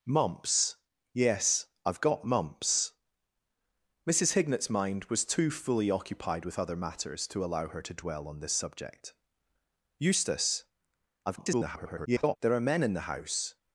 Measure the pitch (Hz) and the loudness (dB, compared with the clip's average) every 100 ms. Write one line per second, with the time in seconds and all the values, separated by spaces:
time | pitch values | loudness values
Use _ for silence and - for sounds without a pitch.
0 | - 151 107 - - - - - _ _ | 2 4 4 0 0 2 2 -4 _ _
1 | _ 123 123 98 - - - _ - 90 | _ 2 4 4 2 0 -4 _ -4 0
2 | 151 - 110 123 78 - - - - _ | 0 0 2 0 0 -4 0 0 -2 _
3 | _ _ _ _ _ _ _ _ _ _ | _ _ _ _ _ _ _ _ _ _
4 | - 165 180 - 151 127 - 104 98 98 | 0 2 4 2 2 0 0 0 0 -4
5 | - 113 - - 160 - - 117 104 95 | -2 -2 0 2 2 0 0 2 4 2
6 | - 98 - 82 87 - 87 85 82 - | -2 -6 -4 -4 -4 -4 -4 -2 -4 -6
7 | - 78 - 101 90 82 80 82 - 85 | -8 -6 -6 -4 -2 -2 -4 -8 -10 -8
8 | 87 76 73 76 73 - 80 - - - | -6 -6 -8 -10 -4 -4 -4 -10 -14 -14
9 | - _ _ _ _ _ _ _ _ _ | -20 _ _ _ _ _ _ _ _ _
10 | 170 190 - - - - - _ _ _ | 2 2 0 0 0 -2 -8 _ _ _
11 | _ _ 101 92 - 127 78 80 87 85 | _ _ -6 -4 0 0 0 -6 -10 -8
12 | 80 120 151 - 117 120 123 165 131 90 | 0 2 2 2 2 4 2 2 2 0
13 | - 69 80 - - - _ | -2 -6 -4 -6 -6 -10 _